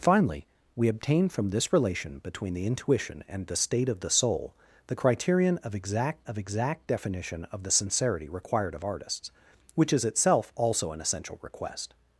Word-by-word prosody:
Finally, 175 - +4 0.3
we 115 -1 +3
obtain 145 - +2
from 105 - -2
this 110 +4 +1
relation 85 -6 +1
between 90 +6 -7
the 90 +2 -5
intuition 125 +1 -1
and 95 -1 -8
the 85 - -7
state 120 +8 +2
of 120 -7 -1
the - - -7
soul - - +3 0.3
the - - -4
criterion 180 +8 +3
of 115 -3 -8
exact 110 +10 -3
of 120 -3 -9
exact 115 +11 -3
definition 95 -7 -4
of 100 -2 -11
the 95 - -8
sincerity 100 - +3
required 90 0 -2
of - - -10
artists, - - -5 0.4
which 160 -1 +4
is 130 -5 +3
itself 170 +10 +4
also 115 -8 +1
an 80 - -11
essential 80 - -2
request. - - -9
110 Hz, 170 wpm, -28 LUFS, 95-135 Hz, 0.4 s, Finally